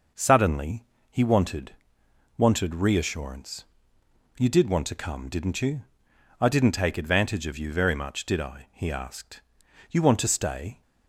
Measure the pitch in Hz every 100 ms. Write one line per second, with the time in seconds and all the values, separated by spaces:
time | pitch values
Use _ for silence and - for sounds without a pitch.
0 | _ - - 131 98 71 73 113 _ _
1 | _ - 120 110 87 76 65 - _ _
2 | _ _ _ - 117 110 87 82 101 98
3 | 76 80 69 67 - - - _ _ _
4 | _ _ _ - 123 175 127 90 76 90
5 | - 69 67 85 90 90 131 143 - _
6 | _ _ _ _ 123 139 123 - 90 90
7 | 78 90 104 101 78 73 76 78 92 73
8 | 69 - - 87 69 67 - _ 85 69
9 | 64 - - - _ _ _ - - 170
10 | 156 113 113 - 82 65 87 - _ _